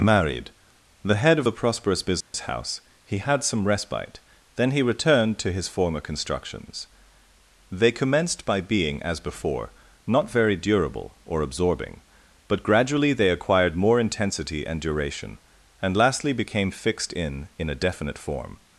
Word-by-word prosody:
Married, 100 - +3 0.6
the 105 +1 +3
head 160 +8 +6
of 145 -5 +1
a 115 - +4
prosperous 115 -5 0
business 90 -3 -3
house, - - -5 0.2
he 100 - -4
had 140 +8 +1
some 115 -8 +1
respite; 105 0 -2 0.4
then 125 +3 +2
he 140 -1 +3
returned 115 - +3
to 95 -4 -2
his 90 -3 -3
former 85 -5 -1
constructions. 75 -1 -7 0.8
"They 115 +5 +4
commenced 145 +8 +1
by 100 - +1
being, 85 -7 0
as - - -3
before, - - -5 0.3
not - - +2
very 110 -4 +3
durable 100 +5 -1
or 80 -2 -2
absorbing; 85 +5 -2 0.5
but - - -1
gradually 140 +7 +4
they 115 -7 +4
acquired 90 -1 +3
more 115 +6 +5
intensity 100 -8 -2
and 80 -1 -5
duration, 75 -2 -4 0.4
and 95 0 -1
lastly 135 +5 +4
became 105 -5 -1
fixed - - -2
in 75 -4 -6
in 80 -3 -4
a 70 - -6
definite 70 +2 -3
form." - - -8
100 Hz, 150 wpm, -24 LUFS, 85-120 Hz, 0.8 s, head